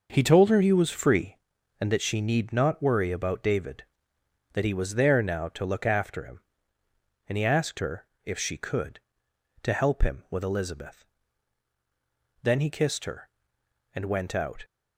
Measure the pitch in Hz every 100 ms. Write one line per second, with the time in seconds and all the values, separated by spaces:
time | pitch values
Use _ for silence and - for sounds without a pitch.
0 | _ - 127 165 202 214 190 185 165 -
1 | 147 98 90 _ _ _ _ _ 107 107
2 | - 110 107 117 104 117 143 151 143 113
3 | 90 90 92 92 107 101 73 65 - _
4 | _ _ _ _ _ - 104 92 92 107
5 | 143 131 101 82 82 - 92 98 117 104
6 | - - 62 64 _ _ _ _ _ _
7 | _ _ - 101 110 151 151 - 82 80
8 | _ _ - 95 - 78 - 127 76 -
9 | _ _ _ _ _ _ - - 139 139
10 | - 67 _ 92 95 101 90 76 71 _
11 | _ _ _ _ _ _ _ _ _ _
12 | _ _ _ _ 120 127 151 - 151 -
13 | - - - _ _ _ _ _ _ -
14 | 98 98 90 98 73 - - _ _